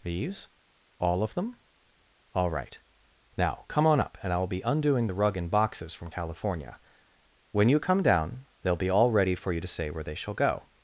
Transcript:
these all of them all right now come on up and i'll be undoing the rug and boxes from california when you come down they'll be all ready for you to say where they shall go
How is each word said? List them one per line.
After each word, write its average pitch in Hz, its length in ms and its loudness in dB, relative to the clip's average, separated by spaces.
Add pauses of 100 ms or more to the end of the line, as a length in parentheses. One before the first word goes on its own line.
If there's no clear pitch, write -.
these 98 440 -6 (520)
all 90 240 0
of 107 120 -6
them 233 220 -6 (760)
all 92 160 0
right 71 280 -6 (600)
now 87 300 0
come 156 200 2
on 156 120 4
up - 260 -2
and 92 100 -2
i'll 90 140 0
be 92 160 -4
undoing 143 440 0
the 98 80 -2
rug 101 240 0
and 87 140 -4
boxes 104 420 0
from 85 180 -12
california 82 720 -6 (720)
when 104 180 4
you 147 100 4
come 185 240 2
down 101 420 2 (180)
they'll 87 140 2
be 92 120 -2
all 110 220 4
ready 95 240 4
for - 180 -4
you 82 80 -2
to 90 60 -8
say 78 240 -4
where 80 120 -6
they 76 120 -8
shall 98 200 -8
go 131 300 -2 (180)